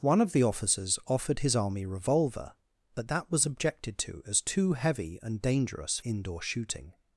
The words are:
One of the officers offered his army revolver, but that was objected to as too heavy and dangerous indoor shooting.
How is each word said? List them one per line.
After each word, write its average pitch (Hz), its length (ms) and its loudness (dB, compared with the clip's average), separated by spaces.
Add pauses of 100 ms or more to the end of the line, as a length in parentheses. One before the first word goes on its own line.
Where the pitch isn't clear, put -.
One 147 180 6
of 226 120 4
the 143 100 4
officers 101 640 2
offered 131 340 0
his 131 160 2
army 98 300 0
revolver, 113 680 0 (420)
but 117 140 -4
that 160 200 -4
was 160 160 4
objected 143 540 -4
to - 260 -8
as 104 160 2
too 190 320 0
heavy 120 480 -2
and 113 180 -4
dangerous 127 640 0
indoor 98 380 -4
shooting. - 560 -6 (180)